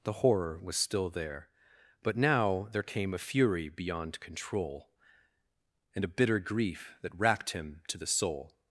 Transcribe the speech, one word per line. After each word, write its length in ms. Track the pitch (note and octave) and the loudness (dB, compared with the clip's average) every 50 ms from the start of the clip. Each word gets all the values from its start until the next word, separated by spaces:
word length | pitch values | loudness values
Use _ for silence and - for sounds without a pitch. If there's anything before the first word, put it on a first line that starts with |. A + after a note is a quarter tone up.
| _ | _
The 100 | A2 G#2+ | -4 -2
horror 460 | - - B2+ A2 F#2+ F2 E2 D#2+ F2 | 4 6 6 6 6 2 -4 -6 -8
was 140 | F#2 F2+ E2+ | -8 -4 -2
still 320 | - - - - G2+ F#2+ F2 | -2 0 0 0 0 0 0
there, 400 | E2+ F2+ D#2+ D2+ C#2+ C#2+ - _ _ _ _ _ - - - _ _ _ - | -2 -4 -4 -4 -6 -10 -12 _ _ _ _ _ -20 -20 -20 _ _ _ -2
but 140 | A2 G#2+ | -2 2
now 500 | A#2 C3+ D3+ D3+ B2 A2 G2+ F#2+ F#2 G2+ G#2+ | 2 4 4 6 4 4 4 2 2 -2 -2
there 120 | G#2+ G#2+ G2+ | -2 -4 -4
came 300 | - - A2 G2 F#2+ F#2 | -2 -2 -2 -2 0 -2
a 60 | F2+ | -4
fury 500 | - - - C3+ C3 A2+ F#2 E2+ D#2+ D2 | -6 -2 4 4 4 6 4 0 -2 -6
beyond 500 | D#2 - F2+ F2 F2 E2 D#2+ D#2+ D#2+ - | -6 -6 -4 -2 -2 -2 -4 -6 -8 -10
control, 680 | - - E2 - - - - G#2 F2 D2 C#2 C#2+ - _ _ _ _ - - _ _ _ _ _ _ _ _ _ _ _ _ _ _ _ _ | -12 -12 -10 -10 -8 -4 -2 -2 -2 -4 -6 -10 -14 _ _ _ _ -20 -20 _ _ _ _ _ _ _ _ _ _ _ _ _ _ _ _
and 80 | A#2+ G#2 | -2 -2
a 40 | F2+ | -2
bitter 300 | E2 - B2+ A2+ A2+ G#2 | 2 2 4 4 4 0
grief 560 | F2+ - G#2 A2+ A2+ F#2+ E2 - - - - _ | 0 -2 -2 0 -2 -2 -4 -8 -14 -18 -14 _
that 160 | - E2+ - | -10 -10 -2
racked 340 | F2 G#2+ A2+ G#2+ - - - | 4 4 4 4 4 -2 -6
him 300 | - F2+ D#2+ D2+ D2 D#2+ _ | -6 -6 -6 -8 -10 -12 _
to 100 | - - | -10 -8
the 100 | - D#2+ | -6 -4
soul. 480 | - - - G#2 F2+ D#2 C#2 C2+ D2+ _ _ _ _ | -2 0 0 0 -2 -2 -4 -10 -14 _ _ _ _